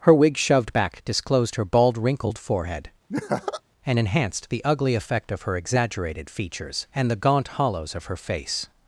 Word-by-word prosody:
Her 165 -3 +10
wig 150 -1 +6
shoved 130 -5 +3
back - - 0
disclosed 125 -4 +1
her 110 - -1
bald 120 +4 +5
wrinkled 115 -2 -1
forehead, 85 -1 -4 1.0
and 125 -3 +2
enhanced 100 -3 0
the 120 - -3
ugly 140 -4 +2
effect 110 - -2
of - - -6
her 95 - -2
exaggerated 95 -4 -2
features - - -6
and 130 -3 +1
the 115 - +1
gaunt 135 +5 +3
hollows 80 - -1
of - - -8
her - - -6
face. - - -4
120 Hz, 170 wpm, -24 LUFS, 105-135 Hz, 1.0 s, Her